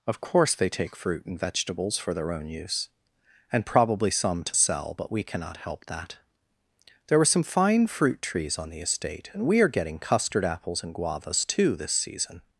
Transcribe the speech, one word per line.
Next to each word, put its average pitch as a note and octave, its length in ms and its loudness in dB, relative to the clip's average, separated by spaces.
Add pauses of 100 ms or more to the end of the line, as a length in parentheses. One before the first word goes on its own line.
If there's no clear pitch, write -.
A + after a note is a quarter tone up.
Of A2 140 -2
course - 340 4
they F#2+ 140 2
take - 260 -4
fruit - 300 -4
and F2+ 140 -6
vegetables F#2 580 -4
for - 160 -4
their E2 180 -2
own D#2 160 -6
use D#2+ 420 -6 (640)
and A#2 120 2
probably A2 440 4
some F2 360 0
to - 120 -2
sell D#2 400 0
but - 160 -8
we G#2+ 120 -2
cannot F2 340 -8
help - 280 -8
that. E2+ 320 -10 (920)
There D#3 120 4
were D#3 140 4
some E3+ 100 4
fine G#3+ 440 4
fruit - 340 0
trees - 360 -4
on D#2+ 120 -8
the D#2+ 120 -10
estate - 520 -6
and G#3 120 -4
we A3 160 6
are F#3+ 60 6
getting D#2+ 320 -2
custard - 440 2
apples, E2+ 380 -4
and E2+ 120 -10
guavas, D#2 520 -4
too, E3+ 300 2
this D#2+ 160 -6
season. - 500 -6 (180)